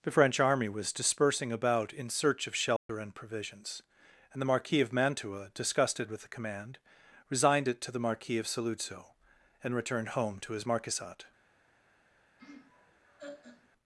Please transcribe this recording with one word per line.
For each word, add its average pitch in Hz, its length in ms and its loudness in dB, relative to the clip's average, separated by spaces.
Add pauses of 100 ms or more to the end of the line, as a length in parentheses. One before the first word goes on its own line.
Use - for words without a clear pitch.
The 156 80 -4
French 139 280 6
army 135 280 4
was 101 240 -4
dispersing 135 600 2
about 117 420 0
in 131 160 -10
search - 380 0
of - 80 -10
shelter 113 420 0
and 104 160 -10
provisions; 107 720 -10 (500)
and 135 80 -6
the 135 60 0
Marquis 131 340 2
of 117 100 2
Mantua, 104 640 -2
disgusted 123 560 0
with 110 140 -8
the - 40 -20
command, 110 520 -10 (500)
resigned 143 400 4
it 120 140 -2
to 120 100 -10
the 120 80 -2
Marquis 117 380 0
of 107 100 -2
Saluzzo, 110 600 -4 (560)
and 123 100 -2
returned 117 360 -2
home 107 300 0
to - 120 -10
his 107 160 -4
marquisate. 113 600 -4 (2500)